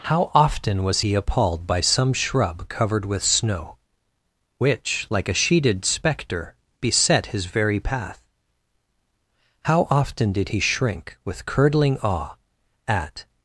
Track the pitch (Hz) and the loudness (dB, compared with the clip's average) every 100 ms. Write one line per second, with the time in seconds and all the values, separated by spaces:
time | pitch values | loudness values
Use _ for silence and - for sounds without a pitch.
0 | - 160 - 147 151 - - 98 95 92 | 0 0 4 6 4 2 -2 0 0 0
1 | 107 101 - - 98 85 87 90 - - | 2 2 2 2 0 0 -2 0 2 2
2 | 131 123 - 135 92 82 - - 107 107 | 2 0 -2 0 0 -4 -12 -2 0 0
3 | 98 98 - - 113 92 78 - _ _ | -2 -2 0 2 0 -4 -8 -18 _ _
4 | _ _ _ _ _ _ 131 127 - - | _ _ _ _ _ _ 0 0 -4 -8
5 | - 101 92 95 - 170 135 95 - - | -2 -2 -2 -2 2 4 4 0 -2 -2
6 | 160 147 - 87 - _ _ _ 120 - | -2 -4 -6 -8 -8 _ _ _ -2 0
7 | - 147 - 107 90 113 107 104 - 131 | 2 2 0 -6 -4 0 0 0 -2 -6
8 | 95 - _ _ _ _ _ _ _ _ | -8 -16 _ _ _ _ _ _ _ _
9 | _ _ _ _ _ _ - 165 - 139 | _ _ _ _ _ _ 0 2 2 0
10 | 135 - 110 95 95 104 - - 127 85 | 0 0 0 0 -2 -2 -2 0 -2 -4
11 | - - - 95 - - 147 151 143 131 | -12 -12 -10 -10 -4 2 4 4 2 2
12 | 107 87 73 - _ _ _ _ - 101 | 0 -2 -6 -14 _ _ _ _ -2 -2
13 | 78 - - _ | -2 -12 -20 _